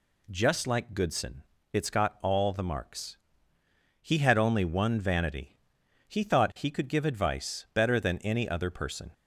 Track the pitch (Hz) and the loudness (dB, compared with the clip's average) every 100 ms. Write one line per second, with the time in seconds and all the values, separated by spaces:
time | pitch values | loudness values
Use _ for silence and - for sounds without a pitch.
0 | _ _ - 92 120 170 127 120 - 95 | _ _ -14 0 2 2 -2 -2 -2 -2
1 | 87 - - 65 - _ _ 107 - 113 | -2 -2 -8 -12 -20 _ _ -4 -2 0
2 | 107 - 98 98 101 98 90 71 - - | 0 0 0 2 0 -2 -4 -6 -8 -14
3 | - - _ _ _ _ _ _ _ _ | -14 -16 _ _ _ _ _ _ _ _
4 | - 160 139 107 110 113 90 87 110 113 | -2 2 6 6 4 2 2 2 0 0
5 | 95 87 82 71 65 _ _ _ _ _ | 0 0 0 -4 -14 _ _ _ _ _
6 | _ 208 208 139 107 - 143 156 135 151 | _ -6 2 2 2 0 -6 -4 -2 -2
7 | 151 113 87 67 - - - - 113 120 | -2 -2 -2 -2 -8 -12 -4 0 2 2
8 | 98 87 104 117 117 85 90 - 71 - | 2 -2 -2 -2 -2 -2 -4 -4 -8 -8
9 | - _ | -14 _